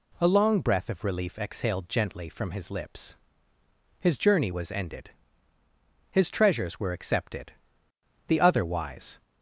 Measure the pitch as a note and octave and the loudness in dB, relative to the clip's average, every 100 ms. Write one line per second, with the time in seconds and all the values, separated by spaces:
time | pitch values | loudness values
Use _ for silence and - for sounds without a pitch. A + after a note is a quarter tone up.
0 | _ - F3 G3 A3 G#3+ A#2+ F#2+ - G2 | _ 0 2 4 4 2 2 0 0 -4
1 | G2+ F#2 F2+ - G#2 - A#2 F#2+ F2+ A#2+ | -2 -2 -4 -4 -6 -2 -2 -2 -2 -2
2 | G#2 F2+ E2+ - G2 F#2+ F2 G2 D#2 - | -2 -4 -10 -6 -4 -4 -6 -8 -6 -6
3 | - - _ _ _ _ _ _ _ _ | -8 -8 _ _ _ _ _ _ _ _
4 | F3 C#3 G#3 G3 G#2 F2 F2 G2+ F2+ - | -2 2 4 4 2 -2 -4 -6 -6 -10
5 | - _ _ _ _ _ _ _ _ _ | -16 _ _ _ _ _ _ _ _ _
6 | _ F#3+ F#3 - G#3+ A#2 F2 - F#2+ F2 | _ 0 0 4 2 4 -4 -2 -4 -2
7 | - G2 - - - - _ _ _ _ | -2 -2 -2 -12 -12 -20 _ _ _ _
8 | _ _ - D#3 F3 B2+ E2+ F2 D2+ C2 | _ _ -2 4 4 4 -2 -4 -6 -8
9 | - - _ _ | -8 -8 _ _